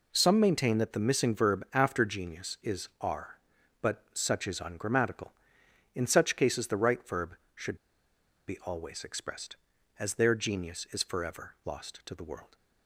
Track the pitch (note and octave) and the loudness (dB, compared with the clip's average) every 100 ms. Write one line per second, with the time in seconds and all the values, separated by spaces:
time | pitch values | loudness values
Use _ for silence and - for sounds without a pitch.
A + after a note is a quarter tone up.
0 | _ - F3+ G#3+ G#3 D#3 B2 A2 A2 G#2+ | _ 2 4 6 4 4 2 2 0 0
1 | G#2+ C3+ B2 G#2+ G#2+ G2 - C3 C3+ - | 0 2 2 4 4 2 0 2 2 2
2 | G#2+ G2 F2 E2 F#2 - A#2+ F2+ - _ | 0 0 -8 -10 -12 -8 -6 -6 -8 _
3 | F#2+ D2+ D2+ - _ _ _ _ A2+ - | -4 -4 -8 -20 _ _ _ _ -4 -4
4 | _ - - G#2 - F2 E2+ E2+ G#2+ C3 | _ -6 -2 -2 -2 -6 -8 -8 0 2
5 | A2+ - - _ _ _ _ _ _ - | 0 -4 -16 _ _ _ _ _ _ -4
6 | B2 F3 E3 - B2+ - A2+ G2+ A2+ A#2+ | 4 6 4 2 2 2 -2 2 2 2
7 | - F2+ E2+ - _ - - F#2 _ _ | -4 -4 -4 -10 _ -10 -8 -8 _ _
8 | _ _ _ _ - F#2+ - E2+ E2 - | _ _ _ _ -12 -10 -6 -8 -8 -12
9 | - - - - - - _ _ _ _ | -10 -8 -8 -10 -14 -16 _ _ _ _
10 | G#2 - A#2 A2+ A2 G2 E2+ E2+ - G#2 | -6 2 4 4 0 -4 -6 -10 -10 -8
11 | - F#2 E2+ - - _ - D2 - - | -4 -4 -4 -8 -18 _ -10 -8 -12 -16
12 | - F2 D#2+ C#2+ - _ _ _ | -16 -12 -10 -10 -14 _ _ _